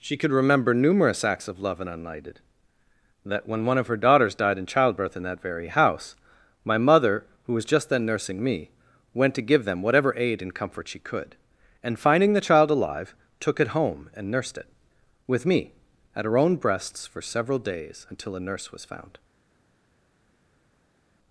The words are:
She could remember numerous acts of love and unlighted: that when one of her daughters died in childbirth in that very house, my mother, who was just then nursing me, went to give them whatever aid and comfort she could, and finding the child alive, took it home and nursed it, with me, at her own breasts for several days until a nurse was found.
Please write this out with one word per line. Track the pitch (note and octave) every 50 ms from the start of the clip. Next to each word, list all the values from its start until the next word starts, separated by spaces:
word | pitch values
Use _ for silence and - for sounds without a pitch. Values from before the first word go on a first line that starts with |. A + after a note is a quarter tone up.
| -
She | - D3
could | C3+ - D3+
remember | C3+ C3+ C3 C3+ C#3+ C3+ A#2+ B2 A#2
numerous | A#2+ C3+ D#3 F#3+ G3+ E3+ A#2+ F#2+ - -
acts | G#2+ F#2+ - -
of | G#2 F#2+ F#2
love | G2 G2 F2+ E2+
and | F#2+
unlighted: | F2+ E2+ E2 E2+ F2+ D#2 D2 C#2 D2+ - - _ _ _ _ _ _ _ _ _ _ _ _ _ _ _ _ _
that | G2+ G2+ G#2 -
when | A2 A2 A2 A2+
one | A#2+ B2+
of | C3 A#2+
her | - A#2
daughters | G#2 G#2 B2 C#3 C#3+ A#2+ G2 -
died | - G#2+ G2+ G2+
in | F#2+ F#2
childbirth | - - C3+ C3 B2+ G2+ F#2 F#2+ E2+ -
in | F#2
that | F2+ F#2 F2+ F2 -
very | F2+ E2+ E2+ E2+
house, | E2 - D3 D#3 A2+ D#2+ - - - - _ _ _ _ _ _ _ _ _ _
my | A2 A2 A2
mother, | A#2+ C#3 D#3+ D#3+ B2+ G#2+ G2 A2 - _ _ _ _
who | - A#2+
was | A2+ G#2+
just | - D3+ D3+ - -
then | C#3 B2 A2+
nursing | A2 A2 G#2 - - F#2 F#2+ A2+
me, | C3+ A2+ E2 D2 _ _ _ _ _ _ _ _ _ _
went | A#2+ C3+ C3+ -
to | - A2+
give | G#2+ D3 D3 A2
them | G2 F2+ F2 F#2+
whatever | A2+ B2 C#3+ C#3 C3+ A#2
aid | - B2 A#2+ A2+ G2
and | F#2 F#2 -
comfort | - G#2+ F#2+ - F2 E2
she | - -
could, | - _ - - G2 C#2+ - - _ _ _ _ _ _ _ _ _ -
and | A#2+ A2+ -
finding | - D3 D3+ F3 G3 G#3 G#3
the | G3+
child | F#3+ - E3 D3+ D#3 D3
alive, | D3+ C3+ G2 D2+ C#2+ D2+ F#2+ - - _ _ _ _ _
took | - D#3 D3 -
it | D3 A#2 G2+
home | D#3 D#3 A2 D#2 C#2+ D2 - _
and | G#2 G2+ G2
nursed | A#2 C3 - - -
it, | - - _ _ _ _ _ _ _ _ _ _ _ _
with | - B2+ A#2+ -
me, | F3 F#3 B2+ - - _ _ _ _ _ _ _ _ _
at | - G#2
her | G#2+ A2+
own | B2+ D3 F3 F3+
breasts | C#3 - A2+ F#2+ F#2+ - - - - -
for | - _ F2
several | - - - A#2 A#2 B2 C#3 B2+
days | G#2+ G#2 F2+ E2+ D2+ E2 - - - -
until | G2 - - A2 F#2+
a | F#2 F2+
nurse | F#2+ G2 - - -
was | - F2 -
found. | _ - E2+ - - - - _ _ _ _ _ _ _ _ _ _ _ _ _ _ _ _ _ _ _ _ _ _ _ _ _ _ _ _ _ _ _ _ _ _ _ _ _ _ _ _ _ _